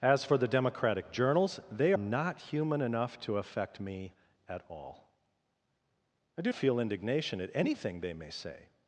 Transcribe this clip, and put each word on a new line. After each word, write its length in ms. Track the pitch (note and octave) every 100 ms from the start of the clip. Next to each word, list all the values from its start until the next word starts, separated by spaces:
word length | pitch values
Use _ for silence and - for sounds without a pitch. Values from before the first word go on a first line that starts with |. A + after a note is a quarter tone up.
As 240 | B2+ C#3
for 140 | - C#3
the 100 | B2
Democratic 640 | C3 B2+ - A#2 F#2+ -
journals, 480 | - B2+ D#3 F#3+ - -
they 220 | G#2+ D#3+
not 460 | G3 G2+ B2 E3+ -
human 400 | - D3 D#3 D3
enough 380 | B2 A#2 B2 -
to 160 | - G2+
affect 420 | G2 - G2 -
me 340 | G2 F#2+ F#2+ _ _ _ -
at 140 | F2+ -
all. 420 | D#2+ C2+ - _ _ _ _ _ _ _ _ _ _ _ _ _ -
I 40 |
do 100 | G3
feel 260 | - C3+ A#2+
indignation 600 | A2+ G2+ G#2 C#3+ D3 F#2+
at 120 | F#2+
anything 480 | C3 A#3+ D4 G#2 F2
they 120 | F2
may 180 | E2 D#2
say. 380 | - - C2+ - _